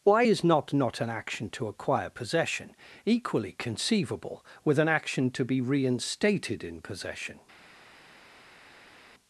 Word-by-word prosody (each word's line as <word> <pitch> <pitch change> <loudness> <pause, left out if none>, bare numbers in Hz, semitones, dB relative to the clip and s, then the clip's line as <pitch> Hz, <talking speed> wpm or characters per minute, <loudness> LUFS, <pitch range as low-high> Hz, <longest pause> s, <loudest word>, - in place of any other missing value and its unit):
Why 215 +4 +8
is 205 -7 +5
not 155 -5 +4
not 140 -1 +1
an 115 - -2
action 110 -2 -5
to - - -6
acquire - - -1
possession - - -2 0.3
equally 230 +3 +1
conceivable 215 -6 -2 0.2
with 155 0 +4
an 155 - +5
action 150 -4 +2
to 135 - -1
be 130 +1 0
reinstated 135 - +1
in 85 -1 -10
possession? - - -9
145 Hz, 125 wpm, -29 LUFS, 130-195 Hz, 0.3 s, Why